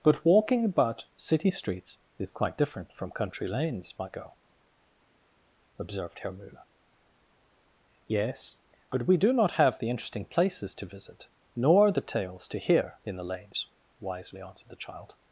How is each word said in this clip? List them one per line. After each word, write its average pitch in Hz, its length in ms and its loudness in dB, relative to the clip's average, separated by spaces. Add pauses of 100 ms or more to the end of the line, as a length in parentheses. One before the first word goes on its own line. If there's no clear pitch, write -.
"But - 220 4
walking 214 400 6
about 131 400 2 (100)
city - 360 2
streets - 480 -6 (180)
is 98 140 -6
quite 95 260 -2
different 107 360 -4
from - 180 -8
country 101 360 -6
lanes, 113 520 -4
my 95 100 -6
girl," - 280 -14 (1400)
observed 90 420 -6
Herr 98 120 -6
Müller. 98 320 -16 (1400)
"Yes, 113 500 -2 (340)
but 127 160 -2
we 180 100 6
do 214 160 4
not 233 200 2
have 139 260 4
the 113 100 -2
interesting 120 360 -4
places 175 500 0
to 98 120 -8
visit, - 420 -14 (260)
nor 180 380 6
the - 80 2
tales 92 480 -4
to 104 100 -4
hear, - 460 2
in 98 100 -4
the 92 80 -6
lanes," 92 480 -8 (300)
wisely 95 400 -6
answered - 300 -16
the - 120 -14
child. 90 320 -14 (160)